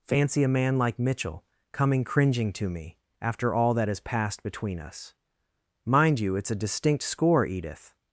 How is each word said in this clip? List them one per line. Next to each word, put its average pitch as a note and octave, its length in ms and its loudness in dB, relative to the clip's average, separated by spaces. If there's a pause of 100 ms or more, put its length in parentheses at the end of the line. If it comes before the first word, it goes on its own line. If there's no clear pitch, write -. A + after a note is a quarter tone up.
Fancy C#3+ 400 0
a C3+ 40 4
man C3 300 2
like B2 220 0
Mitchell B2 440 -4 (280)
coming C3+ 320 2
cringing A#2+ 500 2
to G2+ 160 -4
me, E2 280 -8 (240)
after A2+ 320 -2
all A#2 200 2
that A2+ 140 0
has G#2 120 -4
passed G#2+ 440 -4
between G2 380 -6
us! - 340 -16 (720)
Mind C#3+ 340 4
you, F#2+ 160 0
it's G2+ 160 -4
a A2 40 0
distinct B2 480 -2
score, D#3+ 420 2
Edith!' E2 480 -8 (200)